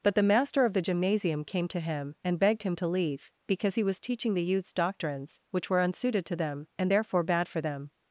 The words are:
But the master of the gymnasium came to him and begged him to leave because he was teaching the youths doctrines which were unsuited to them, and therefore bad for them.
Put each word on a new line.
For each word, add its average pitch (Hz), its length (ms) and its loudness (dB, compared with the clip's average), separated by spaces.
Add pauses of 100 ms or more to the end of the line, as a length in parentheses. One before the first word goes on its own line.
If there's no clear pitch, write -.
But 202 120 2
the 208 80 6
master 247 420 4
of 208 80 0
the 190 80 2
gymnasium 175 640 0
came 175 260 -2
to 170 120 -4
him 147 420 -4
and 175 160 0
begged 214 240 2
him 180 140 0
to 180 100 -2
leave 170 440 -2 (160)
because 196 280 0
he 220 80 2
was 190 160 0
teaching 233 340 -2
the 175 100 0
youths 185 280 -2
doctrines 151 680 -4 (100)
which - 180 -2
were 185 120 4
unsuited 185 460 0
to 170 80 -2
them, 151 320 -4 (100)
and 185 120 0
therefore 196 360 2
bad 170 240 0
for 165 140 -4
them. 143 300 -6 (200)